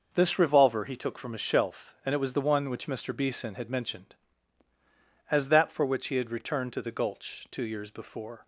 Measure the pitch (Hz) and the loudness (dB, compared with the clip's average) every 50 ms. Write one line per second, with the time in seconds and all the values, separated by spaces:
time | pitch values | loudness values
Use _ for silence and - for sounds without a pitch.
0 | _ _ _ - - 135 - - 175 139 147 143 139 123 113 110 101 123 131 - | _ _ _ 2 2 2 4 2 2 6 8 8 8 8 6 0 -6 -6 -8 -6
1 | - 135 - - - 120 113 107 - - - 135 107 92 - - - - _ _ | -6 -6 -6 -6 -10 -8 -8 -6 -4 2 4 2 2 2 -4 -14 -20 -20 _ _
2 | _ 135 139 147 135 135 131 147 135 147 147 143 143 135 123 - - - 135 123 | _ -4 -2 -2 -2 -2 -2 -2 2 2 2 2 0 -4 -6 -6 -4 -6 -6 -6
3 | - - 120 117 139 135 120 - - 113 98 110 117 107 127 127 117 - - 92 | -6 -6 -4 -2 -2 -2 -2 -4 -6 -8 -8 -10 -8 -6 -6 -6 -6 -6 -10 -10
4 | 95 _ - _ _ _ _ _ _ _ _ _ _ _ _ _ _ _ _ _ | -16 _ -20 _ _ _ _ _ _ _ _ _ _ _ _ _ _ _ _ _
5 | _ _ _ _ _ - 156 147 139 135 156 156 160 - - - 151 131 135 123 | _ _ _ _ _ 0 0 0 2 6 4 4 4 2 -2 -2 0 0 0 -4
6 | - - 139 127 123 110 117 117 - - 151 135 127 123 117 131 110 117 110 - | -4 -2 -2 -2 -2 -2 -6 -8 -6 -4 -4 -4 -4 -4 -6 -6 -6 -6 -4 -2
7 | 120 104 98 _ - - - - - - - - 123 110 110 104 104 104 _ 113 | -2 -2 -4 _ -12 -12 -12 -12 -14 -12 -8 -6 -4 -4 -4 -6 -8 -10 _ -16
8 | 107 - - 117 107 110 120 - - | -16 -12 -12 -10 -10 -10 -12 -14 -18